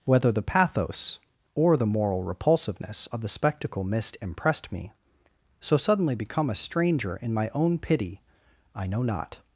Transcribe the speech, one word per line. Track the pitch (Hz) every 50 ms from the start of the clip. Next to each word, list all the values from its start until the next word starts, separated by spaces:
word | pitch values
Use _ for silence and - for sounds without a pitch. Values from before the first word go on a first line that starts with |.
| _
Whether | - 131 127 117 123
the | 107 110
pathos | - - - 185 185 - - - 85 78 - - - - - - _ _ _ _ _ _ _
or | 147 156 175 165
the | 135 120
moral | 107 107 107 107 101 92 92 90
repulsiveness | 95 92 _ - 156 165 160 - - 92 - - - 107 - -
of | - - 113
the | 110 104
spectacle | - - - 151 - - - - - 101 95
mist | 92 107 113 107 - - -
impressed | - 92 82 - - 160 151 - - -
me, | 98 95 92 95 _ _ _ _ _ _ _ _ _ _ _ _ _ _
so | - - 156
suddenly | 143 - - 214 196 180 147 127
become | 110 110 - - 160 151 135
a | -
stranger | - - - - 170 170 175 170 139 107 98 90
in | - - 117 113
my | 107 110 110 -
own | 143 160 170 175
pity, | 160 - - 160 139 104 90 95 - _ _ _ _ _ _ _ _ _ _ _
I | 104 95
know | 92 98 113 127
not. | 120 104 82 - - - - _ _ _